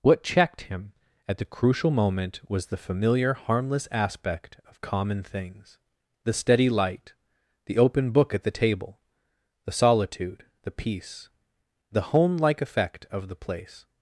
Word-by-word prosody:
What 480 - +6
checked 175 -1 +3
him 95 +1 -11 0.3
at - - -3
the - - -5
crucial 130 +6 +2
moment 95 -6 0
was 95 -3 -3
the 95 - -6
familiar, 115 +8 +1
harmless 130 +3 -1
aspect 105 -4 -4
of - - -30
common 100 0 -3
things, 95 +1 -12 0.5
the 115 - 0
steady 125 +3 +4
light, 95 -5 -2 0.5
the 120 - -1
open 130 0 +4
book 145 -2 +5
at 100 -2 -3
the 105 - -1
table, 105 -3 -1 0.7
the - - -7
solitude, 100 -6 +2 0.2
the - - -8
peace, 105 -6 -8 0.6
the - - -2
home 170 +3 +5
like 150 -2 +2
effect 110 -10 -3
of 95 -1 -7
the 90 - -11
place. - - -11
110 Hz, 150 wpm, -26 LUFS, 95-130 Hz, 0.7 s, What